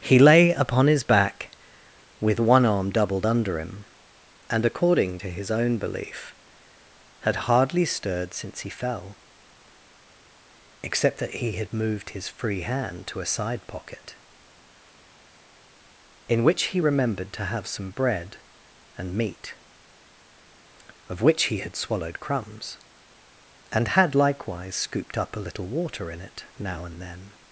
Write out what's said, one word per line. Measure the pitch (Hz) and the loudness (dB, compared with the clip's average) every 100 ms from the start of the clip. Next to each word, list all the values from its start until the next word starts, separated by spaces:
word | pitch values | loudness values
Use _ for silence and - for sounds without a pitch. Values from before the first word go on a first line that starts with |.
He | - 127 | 6 8
lay | 143 165 175 | 10 10 6
upon | 165 139 123 139 | 4 2 4 4
his | 151 | 4
back | - 104 98 - - - - - - - - - | 4 4 4 -2 -16 -18 -20 -20 -20 -20 -20 -2
with | 110 107 | 0 2
one | 113 127 | 6 6
arm | 120 101 95 | 6 2 0
doubled | 110 101 98 107 | 0 0 0 0
under | 117 101 82 | 0 0 -4
him, | 85 98 107 - - - - _ - | -6 -10 -16 -20 -20 -20 -20 _ -4
and | 113 | 0
according | 113 - 175 165 95 90 | 0 2 4 4 2 -2
to | 98 | -8
his | 87 101 | -6 -2
own | 113 120 117 | 0 2 0
belief | 95 98 98 - - - - - - - - - - - | -2 -6 -8 -12 -16 -20 -20 -20 -20 -20 -20 -20 -20 -4
had | - - - | -2 -2 2
hardly | 120 135 175 | 4 4 2
stirred | 165 - 101 90 90 | 0 -2 -4 -4 -4
since | - 95 - | -8 -12 -10
he | 98 | -12
fell, | - 123 107 92 - - - - - - - - - - - - - - - - - | -6 -6 -6 -10 -18 -20 -20 -20 -20 -20 -20 -20 -20 -20 -20 -20 -20 -20 -20 -20 -14
except | - - - - | -8 0 0 0
that | - - | -8 -4
he | 120 | -4
had | 90 98 | -4 -4
moved | 110 110 107 - | -2 -2 -2 -6
his | 98 - | -10 -12
free | - 113 98 | -6 -4 -4
hand | 85 131 107 87 90 | -4 -4 -4 -8 -10
to | - | -8
a | |
side | 87 - 110 120 | -6 -4 -4 -6
pocket, | - - - - - - - - - - - - - - - - - - - - - - - - - - - | -8 -12 -12 -18 -18 -20 -20 -20 -20 -20 -20 -20 -20 -20 -20 -20 -20 -20 -20 -20 -20 -20 -20 -20 -20 -20 0
in | 117 | 4
which | 120 185 | 4 2
he | - 185 | -2 0
remembered | 156 139 123 98 95 | 2 2 2 0 -6
to | - | -6
have | 92 107 95 | -4 -4 -6
some | - 95 | -8 -8
bread | 98 131 92 87 - - - - - - - | -2 0 0 -6 -16 -20 -20 -20 -20 -20 -10
and | 92 | -6
meat | 95 110 - - - - - _ - - - - - - - - - - - - | -4 -4 -6 -18 -18 -20 -20 _ -20 -20 -20 -20 -20 -20 -20 -20 -20 -20 -20 -12
(of | 92 | 2
which | 127 160 | 2 4
he | - 101 | -2 -4
had | - - | -6 -10
swallowed | - 104 82 82 | -4 -4 -4 -10
crumbs), | - 139 107 107 - - - - - - - - - - - | -4 -4 -6 -14 -14 -16 -20 -20 -20 -20 -20 -20 -20 -20 -4
and | 113 113 | -2 2
had | - 175 | 2 4
likewise | 139 143 139 - 87 92 | 4 4 0 -8 -8 -8
scooped | - - 107 - - | -8 -4 -6 -4 -6
up | 92 107 | -4 -6
a | |
little | 92 - 90 | -8 -8 -6
water | 139 175 - 85 | -4 -6 -6 -10
in | 82 | -10
it | 87 - - - | -12 -16 -20 -8
now | 101 85 | -6 -6
and | 87 82 | -8 -12
then. | 90 90 98 - _ | -12 -14 -18 -20 _